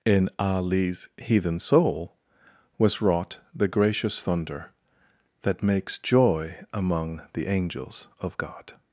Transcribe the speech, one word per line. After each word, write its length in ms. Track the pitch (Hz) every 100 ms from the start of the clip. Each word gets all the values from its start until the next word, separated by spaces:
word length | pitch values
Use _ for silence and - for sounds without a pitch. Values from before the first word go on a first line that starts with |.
In 240 | 117 98 95 -
Ah 220 | 98 95
Lee's 480 | 90 95 90 87 - -
heathen 400 | - 110 87 85
soul 560 | - 151 147 76 87 _ _ _ _ _ _ -
was 220 | 110 -
wrought 360 | 104 85 90 - _
the 140 | - 101
gracious 560 | 104 107 104 107 -
thunder 500 | - 87 76 71 - _ _ _ _ _ _ _
that 200 | 98 92
makes 380 | 101 98 - -
joy 640 | - 123 123 80 80 - -
among 500 | 104 92 82 82 80 -
the 140 | - -
angels 600 | 98 90 - 64 - - _
of 160 | 95 -
God. 420 | - - - - _